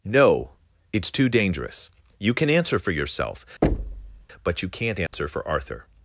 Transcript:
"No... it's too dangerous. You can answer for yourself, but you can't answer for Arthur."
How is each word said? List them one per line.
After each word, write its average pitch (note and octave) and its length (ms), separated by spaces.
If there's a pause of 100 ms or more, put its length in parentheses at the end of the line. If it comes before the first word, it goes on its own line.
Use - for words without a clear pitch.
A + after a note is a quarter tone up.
"No... G2+ 480 (400)
it's G#2+ 200
too C3 180
dangerous. F#2+ 600 (260)
You G#2+ 160
can D3 160
answer D#3+ 300
for - 100
yourself, C#2 560 (960)
but F2 220
you F#2 60
can't A2 300
answer D#2 300
for - 180
Arthur." C#2+ 420 (180)